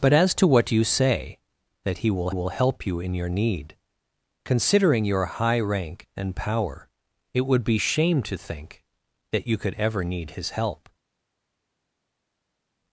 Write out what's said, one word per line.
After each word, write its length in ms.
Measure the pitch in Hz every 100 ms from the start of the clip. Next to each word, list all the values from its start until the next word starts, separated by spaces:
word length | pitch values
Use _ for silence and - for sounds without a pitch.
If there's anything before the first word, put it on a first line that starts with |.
But 120 | 135
as 200 | 147 180
to 120 | - 180
what 240 | 127 113
you 120 | 110
say, 540 | 113 - 131 90 71 - _ _ _ _
that 140 | 98 90
he 100 | 113
will 220 | 95 87
will 220 | 92 87
help 360 | - 127 - -
you 140 | 85
in 140 | 90
your 160 | 90 87
need, 480 | 92 113 85 76 - _ _ _ _ _ _
considering 600 | - 123 - 202 190 117 104
your 200 | 98 90
high 360 | - 113 120
rank 460 | 104 101 82 95 - -
and 200 | 98 90
power, 540 | - 113 92 65 - _ _ _ _
it 120 | 127 131
would 180 | 127
be 140 | 113 110
shame 440 | - - 170 160
to 140 | - 92
think, 460 | - 76 80 - _ _ _ _ _
that 160 | 104 120
you 100 | 107
could 180 | 101 90
ever 280 | 107 107
need 280 | 87 90 80
his 200 | - 87
help. 380 | - 110 82 _ _ _ _ _ _ _ _ _ _ _ _ _ _ _ _ _ _ _ _ _